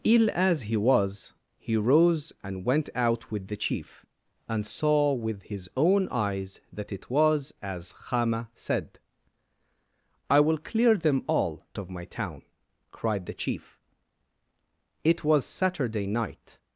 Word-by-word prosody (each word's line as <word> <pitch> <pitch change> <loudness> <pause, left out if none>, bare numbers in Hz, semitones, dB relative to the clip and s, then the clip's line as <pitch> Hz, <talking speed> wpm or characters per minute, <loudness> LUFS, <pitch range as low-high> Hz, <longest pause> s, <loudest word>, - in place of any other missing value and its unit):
Ill 225 -1 +6
as 175 -6 +2
he 110 +1 -1
was 100 -3 +2 0.2
he 115 - -1
rose 150 +7 +4
and 95 -2 -6
went 145 +4 +2
out 115 -1 0
with 105 -3 -5
the 105 - -4
chief 105 - -4 0.4
and 110 -2 -1
saw 145 +5 +3
with 110 -5 -4
his 95 -3 -6
own 185 +6 +4
eyes 95 -4 -2
that 105 0 -7
it 100 -1 -8
was 150 +1 +2
as 90 -3 -5
Khama 115 -2 -2
said. - - -3 1.3
"I 140 - +7
will 155 +2 +4
clear 225 +7 +3
them 155 -6 +1
all - - 0
of 95 -2 -6
my 90 -1 -7
town," - - -6 0.5
cried 105 -5 -2
the - - -6
chief. - - -5 1.3
It 170 +1 +3
was 150 -2 +4
Saturday 125 - 0
night. 115 +1 -4
120 Hz, 140 wpm, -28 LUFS, 105-155 Hz, 1.3 s, I